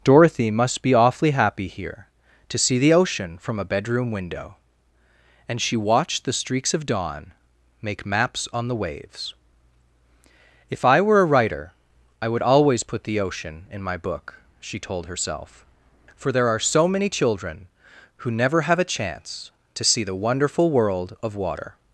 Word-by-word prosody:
"Dorothy 145 Hz, -3 st, +7 dB
must 120 Hz, +4 st, 0 dB
be 130 Hz, -1 st, +3 dB
awfully 125 Hz, +7 st, +4 dB
happy 105 Hz, -7 st, 0 dB
here. 80 Hz, -, -12 dB, 0.4 s
To -, -, -5 dB
see 125 Hz, -, +3 dB
the 150 Hz, +5 st, +6 dB
ocean 105 Hz, -, +1 dB
from 105 Hz, +3 st, -7 dB
a 100 Hz, -, -5 dB
bedroom 120 Hz, +5 st, -2 dB
window!" 95 Hz, -6 st, -9 dB, 0.9 s
and 120 Hz, -1 st, -5 dB
she 120 Hz, -, 0 dB
watched 110 Hz, +1 st, +1 dB
the -, -, -4 dB
streaks 130 Hz, 0 st, -1 dB
of 155 Hz, -5 st, -3 dB
dawn 120 Hz, -5 st, -5 dB, 0.5 s
make 105 Hz, -2 st, -7 dB
maps 100 Hz, +5 st, -1 dB
on 120 Hz, 0 st, -5 dB
the 125 Hz, -, -3 dB
waves. 105 Hz, -, -8 dB, 1.4 s
"If -, -, -8 dB
I -, -, +7 dB
were 205 Hz, 0 st, +5 dB
a 180 Hz, -, +3 dB
writer 125 Hz, -7 st, +1 dB, 0.4 s
I -, -, -3 dB
would 115 Hz, +1 st, -2 dB
always 135 Hz, -2 st, +5 dB
put 115 Hz, -2 st, -9 dB
the 105 Hz, -1 st, -3 dB
ocean 90 Hz, -2 st, -7 dB
in 100 Hz, -1 st, -12 dB
my 90 Hz, -1 st, -4 dB
book," 85 Hz, -, -9 dB, 0.2 s
she -, -, -10 dB
told 90 Hz, -3 st, -8 dB
herself, 85 Hz, -1 st, -7 dB, 0.5 s
"for 135 Hz, -, -3 dB
there 125 Hz, -2 st, +2 dB
are 110 Hz, -1 st, 0 dB
so 155 Hz, +8 st, +4 dB
many 195 Hz, +2 st, 0 dB
children 95 Hz, -, -3 dB, 0.5 s
who 120 Hz, -, -5 dB
never 130 Hz, +8 st, +2 dB
have 170 Hz, +3 st, +2 dB
a 180 Hz, -, 0 dB
chance 110 Hz, -, -7 dB, 0.2 s
to -, -, -7 dB
see 115 Hz, -, +5 dB
the 95 Hz, -2 st, -7 dB
wonderful 140 Hz, -, +1 dB
world 105 Hz, -, -1 dB
of 110 Hz, -3 st, -6 dB
water!" 100 Hz, -, -7 dB
115 Hz, 165 wpm, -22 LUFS, 100-140 Hz, 1.4 s, Dorothy